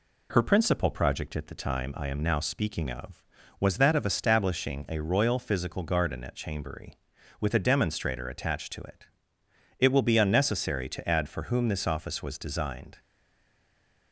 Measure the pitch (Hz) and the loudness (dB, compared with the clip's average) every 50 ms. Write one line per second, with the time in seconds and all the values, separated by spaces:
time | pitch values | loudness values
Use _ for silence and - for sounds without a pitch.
0 | _ _ _ _ _ _ - 123 117 - 196 214 220 - 175 - - 82 - - | _ _ _ _ _ _ 4 4 6 6 4 4 4 2 0 2 2 0 2 2
1 | - 71 69 - 76 - - 80 73 - 80 - - 78 65 65 64 67 69 - | 2 2 2 2 -4 -4 -4 -6 -6 -6 -12 -6 -4 -2 -2 -2 -2 -4 -4 -4
2 | 73 69 69 73 76 82 80 76 73 - - - 107 104 - - 78 65 60 62 | -4 -2 -2 0 0 0 0 0 -2 -4 -4 -4 -4 -2 -2 -2 -2 -2 -4 -6
3 | - - - _ _ _ _ - - - - _ 98 98 90 117 135 147 - - | -10 -14 -16 _ _ _ _ -20 -20 -20 -4 _ 2 2 4 4 4 4 4 2
4 | 104 101 - - - 117 110 113 98 95 85 - - - 71 71 71 - 80 78 | 0 0 -4 0 2 2 2 4 2 0 -2 -2 -4 -6 -6 -6 -6 -4 -4 -4
5 | 78 80 90 98 110 120 120 127 - - 107 90 87 85 - 92 87 80 90 87 | -2 0 2 2 4 2 0 -2 0 -2 -2 0 0 -4 -4 -6 -2 0 2 2
6 | 87 80 67 62 62 65 - - - 78 78 76 71 69 - - - - - _ | 2 0 -2 -6 -10 -10 -12 -10 -8 -6 -6 -6 -6 -8 -10 -12 -14 -16 -18 _
7 | _ _ _ _ - - - _ 107 104 - 110 90 123 135 143 113 82 - - | _ _ _ _ -20 -20 -6 _ 0 2 2 2 4 4 4 4 2 2 0 -2
8 | - 69 64 60 64 62 67 - - 82 76 73 - - - - - - - _ | -4 -4 -4 -4 -6 -8 -8 -4 -4 -4 -2 -2 -6 -10 -10 -10 -12 -14 -16 _
9 | - _ _ _ _ _ _ _ _ _ _ _ _ _ _ _ 127 131 131 139 | -20 _ _ _ _ _ _ _ _ _ _ _ _ _ _ _ 2 4 4 4
10 | 113 117 113 113 107 98 104 131 143 - 104 - - - 73 65 64 67 - - | 4 4 4 4 4 6 4 2 2 2 -2 -4 -2 -4 -4 -4 -4 -6 -8 -6
11 | - - 85 80 73 - - - 78 - 120 123 120 117 101 95 - 90 80 76 | -2 0 0 0 0 -2 -6 -8 -4 -2 -2 0 0 0 -2 0 0 -2 -2 -2
12 | - 76 - - - 71 69 - - 78 76 82 76 69 64 64 65 - - - | -4 -8 -8 -6 -6 -8 -8 -6 -8 -6 -4 -4 -4 -4 -6 -8 -12 -16 -20 -20
13 | _ _ _ _ _ _ _ _ _ _ _ _ _ _ _ _ _ _ _ _ | _ _ _ _ _ _ _ _ _ _ _ _ _ _ _ _ _ _ _ _
14 | _ _ | _ _